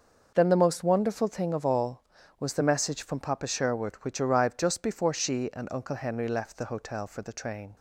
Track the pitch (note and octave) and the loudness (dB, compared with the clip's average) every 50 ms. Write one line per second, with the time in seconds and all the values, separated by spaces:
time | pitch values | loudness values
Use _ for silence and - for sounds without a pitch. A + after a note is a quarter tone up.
0 | _ _ _ _ _ _ _ F3+ F3 F3+ F3+ F3+ F3+ E3+ E3 - - F3 F#3 G3 | _ _ _ _ _ _ _ 4 6 6 6 6 6 4 4 2 2 4 4 4
1 | G#3+ A3 G3+ - A3+ G3+ - - F3+ E3+ E3 D3+ C#3+ C#3 C3 B2 A#2+ B2 B2+ - | 4 0 0 0 -2 -2 0 -2 -2 -2 -2 0 2 2 2 2 2 0 -4 -10
2 | _ _ _ - - _ _ _ D3 C3+ - - D3 D3 D3 C#3+ - - D3 - | _ _ _ -20 -20 _ _ _ -6 -2 0 2 2 2 2 2 0 -4 -4 -8
3 | - - D3+ C3+ - C#3+ C3+ - - B2+ - - C#3 B2 A#2+ A2+ A2 G#2 - - | -6 -8 -8 -6 -4 -4 -4 -4 -4 -6 -2 0 0 0 0 0 -4 -6 -6 -8
4 | - C3+ - - C3+ B2+ C3 B2 B2 B2 - - E3+ F3 - - - A3+ - - | -10 -8 -4 -2 0 2 4 4 4 2 2 0 0 0 0 0 -4 -6 -2 0
5 | F3 E3 D3+ - - - C3 B2 B2+ - - - A#2+ - - C3 B2 - C#3+ B2 | 0 0 0 0 -2 -2 -2 -2 -2 -4 -6 -8 -8 -6 -6 -8 -6 -6 -8 -4
6 | C#3 B2 A2+ A#2 A#2 A#2 A#2 A2+ A2 - - - A#2+ - A#2+ G#2+ - - B2 G#2+ | -4 -4 -2 -2 -2 -2 -2 -2 -4 -6 -8 -10 -6 -6 -6 -8 -6 -6 -6 -6
7 | G#2 - - - G#2+ - A2 - - A#2 G#2+ G#2 G2+ G2 G#2+ _ | -6 -6 -8 -10 -10 -10 -12 -10 -8 -8 -8 -8 -10 -14 -16 _